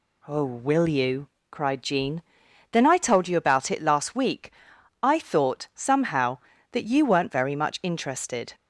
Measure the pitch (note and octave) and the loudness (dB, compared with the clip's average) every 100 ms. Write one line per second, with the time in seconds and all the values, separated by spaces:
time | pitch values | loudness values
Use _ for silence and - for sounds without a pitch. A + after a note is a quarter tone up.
0 | _ _ - D3 C#3 A#2+ B2+ D#3 E3 C#3+ | _ _ -6 -4 -4 -4 0 2 2 2
1 | C3 C3 C#3+ _ _ - C#3 C3+ - C#3 | 0 -2 -8 _ _ -4 -4 -4 -4 -4
2 | C3+ D#3+ _ _ _ _ _ A3+ C#4 F4 | -2 -6 _ _ _ _ _ 2 4 4
3 | - G3 F3 E3+ D#3 C3+ - F#3+ D#3 D3 | 4 2 2 0 2 2 0 -2 0 0
4 | - B3 B3+ - - _ - - _ _ | 0 -2 -2 -4 -12 _ -20 -20 _ _
5 | B3+ D#4 - D#3+ C3 - - - - C4+ | 0 0 0 0 0 -2 -12 -8 0 0
6 | A#3+ C#3+ B2 C3 _ _ _ A#3+ G#3+ C4+ | 2 0 -2 -4 _ _ _ -8 0 2
7 | D4 F3 - C3 C3+ C#3+ D3+ - F#3 E3+ | 4 2 2 -2 -2 -2 -4 -4 -6 -4
8 | C#3+ C3 - A#2+ A2+ - | -6 -8 -8 -8 -10 -16